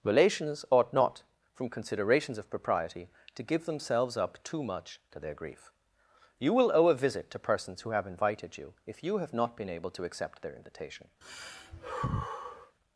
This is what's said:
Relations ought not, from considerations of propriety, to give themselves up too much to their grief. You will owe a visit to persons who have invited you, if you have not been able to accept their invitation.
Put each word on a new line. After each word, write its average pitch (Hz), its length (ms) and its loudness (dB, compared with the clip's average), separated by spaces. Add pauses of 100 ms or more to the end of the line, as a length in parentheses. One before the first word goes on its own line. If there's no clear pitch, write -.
Relations 151 680 4
ought 123 220 6
not, 131 300 4 (300)
from 127 160 -6
considerations 113 720 2
of 101 100 -14
propriety, 87 600 -2 (260)
to - 80 -8
give 160 220 -2
themselves 127 520 0
up 92 260 -2
too 156 200 -6
much 92 360 -6 (120)
to 76 80 -14
their 76 160 -6
grief. - 360 -12 (680)
You 147 140 2
will 247 200 6
owe 165 140 8
a 165 80 6
visit 120 360 0
to - 80 -10
persons 98 420 -2
who 113 100 -6
have 101 160 0
invited 98 500 -2
you, 71 160 -14 (140)
if - 160 -12
you 196 160 -2
have 165 140 -6
not 120 220 0
been 101 140 -8
able 85 220 -6
to - 120 -8
accept - 380 -8
their 76 140 -10
invitation. - 540 -14 (1900)